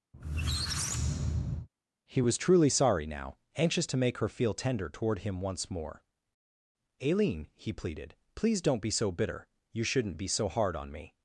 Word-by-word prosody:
He 130 - +1
was 120 -2 +4
truly 175 -6 +7
sorry 110 - +4
now, 70 -3 -9 0.2
anxious 165 +2 +2
to 135 - -1
make 125 -1 +2
her 110 - 0
feel 115 -1 0
tender 120 -8 -2
toward 110 -6 -2
him 95 -1 -5
once 95 -6 -4
more. - - -8 1.0
"Aileen," 150 - +1
he - - -8
pleaded, - - -9 0.2
"please 215 -3 +2
don't 140 -9 +2
be 110 -2 -2
so 105 -1 +2
bitter. 85 - -4 0.2
You 115 - -3
shouldn't 110 - +1
be 95 +4 -6
so - - +2
hard - - 0
on 70 0 -9
me. 75 0 -14
115 Hz, 160 wpm, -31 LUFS, 90-140 Hz, 1.0 s, truly